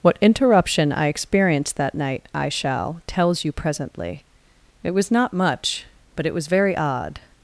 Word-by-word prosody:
What 175 -1 +5
interruption 205 - +5
I 150 +1 0
experienced 150 -1 +1
that 140 -2 -1
night 135 -3 -5
I - - -2
shall 145 +3 -3
tells 175 -2 0
you 155 - -1
presently. 140 - -6 0.6
It - - -4
was 200 +2 0
not 240 -3 +3
much, 180 -2 -1 0.3
but 160 - -4
it 160 - -1
was 165 -4 -4
very 190 +1 +3
odd. 140 -4 -3
165 Hz, 160 wpm, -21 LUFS, 145-190 Hz, 0.6 s, What